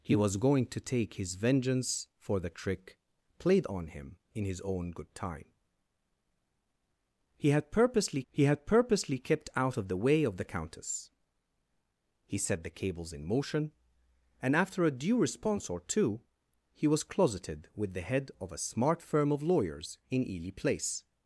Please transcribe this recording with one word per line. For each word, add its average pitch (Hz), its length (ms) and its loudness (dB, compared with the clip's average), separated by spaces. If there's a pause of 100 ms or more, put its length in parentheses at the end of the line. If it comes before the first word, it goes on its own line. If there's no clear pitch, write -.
He 117 140 4
was 104 220 4
going 131 300 4
to - 120 -8
take 117 360 -2
his 92 200 -6
vengeance 127 720 0 (100)
for 101 220 -2
the 87 100 -4
trick - 480 -6 (400)
played 185 300 4
on 90 200 -6
him 73 300 -14 (160)
in 104 120 -4
his 92 160 -4
own 90 300 -4
good - 240 -12
time. 80 300 -8 (1900)
He 147 120 2
had 147 220 2
purposely 214 500 2 (100)
he 143 120 4
had 143 220 2
purposely 214 500 2
kept - 400 -2
out 131 220 0
of 101 100 -4
the 92 80 0
way 143 280 4
of 104 120 -2
the 90 80 -4
Countess. - 680 -8 (1160)
He 101 100 -6
set 98 260 -2
the 85 80 -8
cables 85 440 -4
in 73 100 -10
motion, 139 480 -2 (680)
and 131 120 2
after 180 300 2
a 160 60 4
due 151 280 0
response 110 520 -2
or 87 100 -4
two 123 400 0 (520)
he - 140 -2
was 151 180 2
closeted 95 680 0
with 101 200 -4
the 92 80 -4
head 131 360 -2
of - 140 -8
a - 60 -10
smart 147 420 0
firm 147 320 2
of 143 100 -2
lawyers 110 540 0 (140)
in 127 180 0
Ely 90 220 -6
Place. - 560 -4 (200)